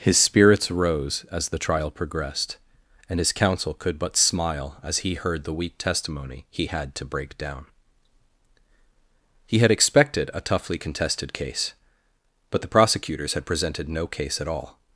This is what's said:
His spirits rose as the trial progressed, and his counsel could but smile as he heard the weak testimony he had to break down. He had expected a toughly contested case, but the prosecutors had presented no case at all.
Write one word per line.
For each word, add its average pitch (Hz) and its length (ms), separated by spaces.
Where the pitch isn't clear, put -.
His 95 160
spirits 104 540
rose 85 600
as 82 180
the 80 100
trial 78 320
progressed, - 640
and 87 120
his 85 120
counsel 92 440
could 82 240
but 85 180
smile 78 680
as - 220
he 92 80
heard 82 300
the 80 100
weak 85 240
testimony 71 720
he - 160
had 73 300
to 71 100
break 69 320
down. 71 280
He 110 140
had 113 100
expected 110 640
a 82 80
toughly 87 380
contested - 540
case, - 400
but - 140
the - 40
prosecutors 95 680
had 73 100
presented 80 420
no 80 200
case - 340
at 71 60
all. 76 320